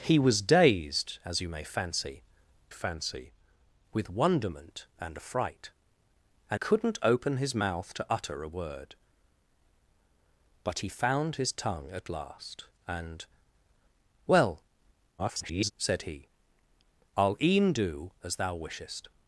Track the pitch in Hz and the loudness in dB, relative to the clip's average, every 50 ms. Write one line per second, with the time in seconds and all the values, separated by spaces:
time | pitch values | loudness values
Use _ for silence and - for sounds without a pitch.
0 | - - 165 151 131 131 110 98 101 - 151 180 180 143 104 90 78 71 - - | 4 6 6 8 8 6 4 4 4 6 6 8 8 8 6 4 -2 -4 -6 -6
1 | - - - - _ 87 87 - 92 85 82 78 78 - - 113 95 87 85 - | -6 -6 -12 -12 _ -6 -6 -4 -4 -4 -8 -8 -10 -6 -4 -4 -4 -2 -4 -4
2 | - - 67 - - _ _ _ _ _ _ _ _ _ - - - 95 85 78 | -6 -6 -12 -12 -20 _ _ _ _ _ _ _ _ _ -12 -6 -4 -4 -4 -4
3 | - - - 65 64 - - _ _ _ _ _ _ _ _ _ _ _ - 110 | -8 -8 -8 -10 -14 -16 -20 _ _ _ _ _ _ _ _ _ _ _ -4 -4
4 | 101 - 87 104 143 180 185 147 110 95 78 73 80 - _ - - _ _ - | -4 -2 -2 0 2 4 4 2 0 -2 -6 -8 -14 -16 _ -18 -18 _ _ -10
5 | 85 82 82 - - - - 127 117 85 - _ - - _ _ _ _ _ _ | -10 -10 -10 -12 -14 -6 -4 -2 -4 -4 -6 _ -20 -20 _ _ _ _ _ _
6 | _ _ _ _ _ _ _ _ _ _ 107 104 - - 214 214 - 233 214 - | _ _ _ _ _ _ _ _ _ _ -4 -2 2 2 2 2 2 0 0 2
7 | - 113 120 123 - 143 139 127 139 135 120 107 101 98 90 85 - - - - | 4 4 4 4 2 -2 0 0 -2 -2 0 0 0 2 0 -2 -6 -8 -8 -8
8 | - - 143 135 - - 76 71 78 78 80 90 87 76 69 67 65 _ - _ | -2 -2 -2 -2 -2 -8 -8 -8 -8 -8 -6 -6 -6 -6 -8 -10 -12 _ -20 _
9 | _ _ _ _ _ _ _ _ _ _ _ _ _ _ _ _ _ _ _ _ | _ _ _ _ _ _ _ _ _ _ _ _ _ _ _ _ _ _ _ _
10 | _ _ _ _ _ _ _ _ _ _ _ _ _ - 90 - - 92 - - | _ _ _ _ _ _ _ _ _ _ _ _ _ -4 -4 -2 -6 -8 -4 0
11 | - 123 135 143 151 165 147 - 131 - - - - 110 92 78 69 73 95 92 | 2 2 2 2 0 -2 -2 -2 -4 -4 -4 -4 -4 -4 -4 -4 -8 -10 -10 -10
12 | - - 85 78 71 - - - - - - - - - _ _ _ - 90 85 | -8 -6 -8 -8 -8 -10 -14 -16 -16 -16 -16 -18 -20 -20 _ _ _ -8 -6 -6
13 | 82 82 82 80 - _ _ _ _ _ _ _ _ _ _ _ _ _ _ _ | -6 -8 -10 -14 -16 _ _ _ _ _ _ _ _ _ _ _ _ _ _ _
14 | _ _ _ _ _ - 180 175 139 98 78 - _ _ _ _ _ _ _ _ | _ _ _ _ _ 4 6 6 6 4 0 -6 _ _ _ _ _ _ _ _
15 | _ _ _ - 92 104 - - - - 85 92 104 - _ - - - 92 87 | _ _ _ -4 -4 -4 -4 -6 -8 -4 -2 0 0 -2 _ -4 -2 -2 -2 -2
16 | - - 78 69 - _ _ _ _ _ _ _ _ _ _ _ _ _ _ _ | -2 -8 -10 -12 -16 _ _ _ _ _ _ _ _ _ _ _ _ _ _ _
17 | _ _ _ 92 98 98 101 - 139 170 190 196 202 190 151 117 101 87 76 71 | _ _ _ 2 4 4 4 4 4 4 6 6 6 4 4 4 2 0 0 -6
18 | 82 92 _ _ - 90 - - 98 92 90 85 80 78 - - 82 - - - | -10 -12 _ _ -8 -8 -4 -2 -2 -4 -2 -6 -8 -8 -10 -10 -12 -12 -12 -14
19 | - - _ _ _ | -14 -16 _ _ _